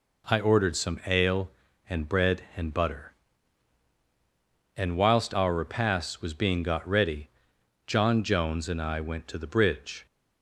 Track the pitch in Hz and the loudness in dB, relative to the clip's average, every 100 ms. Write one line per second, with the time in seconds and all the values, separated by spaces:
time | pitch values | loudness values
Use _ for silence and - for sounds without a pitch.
0 | _ _ - 113 107 107 95 80 - 82 | _ _ -2 2 6 4 4 -2 -6 -6
1 | - 92 92 95 95 _ _ _ - 87 | 0 2 4 0 -4 _ _ _ -8 -6
2 | 73 95 90 90 - - 82 80 82 71 | -2 2 2 0 -6 -8 -6 -2 -2 -4
3 | - _ _ _ _ _ _ _ _ _ | -16 _ _ _ _ _ _ _ _ _
4 | _ _ _ _ _ _ _ - 92 85 | _ _ _ _ _ _ _ -4 -2 2
5 | 104 117 - 95 92 85 80 - 113 92 | 4 4 2 0 0 0 -4 -2 0 0
6 | - - 90 80 101 87 85 80 90 101 | -4 -8 -10 -2 0 0 -2 -4 0 0
7 | 90 76 76 _ _ _ _ _ - 113 | 0 -2 -12 _ _ _ _ _ -2 0
8 | 110 113 98 95 80 82 82 82 80 78 | 2 2 2 0 0 -2 -4 -4 -4 -4
9 | 78 82 - 87 78 113 101 71 - - | -6 -8 -8 -12 -4 2 2 2 -10 -16
10 | - _ _ _ | -20 _ _ _